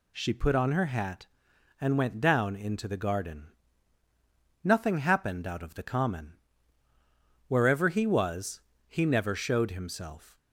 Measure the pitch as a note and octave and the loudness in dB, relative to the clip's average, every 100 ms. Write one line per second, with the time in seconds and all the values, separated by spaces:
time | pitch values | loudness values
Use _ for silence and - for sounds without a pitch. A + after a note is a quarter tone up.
0 | _ - - B2 D3 C3+ B2+ D#3 E3+ B2 | _ -6 -4 0 2 2 2 0 0 -2
1 | F#2+ F#2+ - _ _ _ _ _ C3+ C#3 | -4 -8 -16 _ _ _ _ _ 0 2
2 | B2+ A2 D#3 C#3+ G2+ G2 G#2 G#2 G2+ G2 | 0 2 2 4 2 -2 -4 -4 -6 -4
3 | G2+ G2+ E2+ D2+ D#2 _ _ _ _ _ | 0 0 -2 -10 -16 _ _ _ _ _
4 | _ _ _ _ _ _ F3 A3+ A3+ E3+ | _ _ _ _ _ _ 2 4 4 0
5 | C#3+ F#3+ G#2 F2+ F2+ F2 E2 - - B2+ | 2 0 0 -6 -6 -8 -8 -10 -4 -2
6 | C3 F2 D2+ - _ _ _ _ _ _ | 0 -4 -10 -20 _ _ _ _ _ _
7 | _ _ _ _ _ B2+ A#2+ C#3+ F3+ F#3 | _ _ _ _ _ 4 4 4 2 2
8 | A3 D#3 F#2 E2+ G2 - _ _ _ - | 2 2 2 -4 -10 -12 _ _ _ -2
9 | D#3+ A#2+ G#2 G2+ - A#2+ A2+ F2+ F2+ - | 2 2 0 -4 0 0 0 -2 -8 -10
10 | E2 D2 - _ _ | -12 -14 -20 _ _